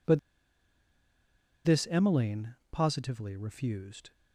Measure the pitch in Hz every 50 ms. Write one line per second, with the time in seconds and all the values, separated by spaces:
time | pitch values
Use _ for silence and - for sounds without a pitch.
0 | _ - 160 147 _ _ _ _ _ _ _ _ _ _ _ _ _ _ _ _
1 | _ _ _ _ _ _ _ _ _ _ _ _ _ 165 160 147 - 165 170 175
2 | 196 208 175 135 117 107 104 107 107 113 120 _ _ _ - - 160 156 - 143
3 | 120 135 127 110 107 101 98 98 104 107 - - 131 123 107 98 95 98 104 -
4 | - - _ _ _ _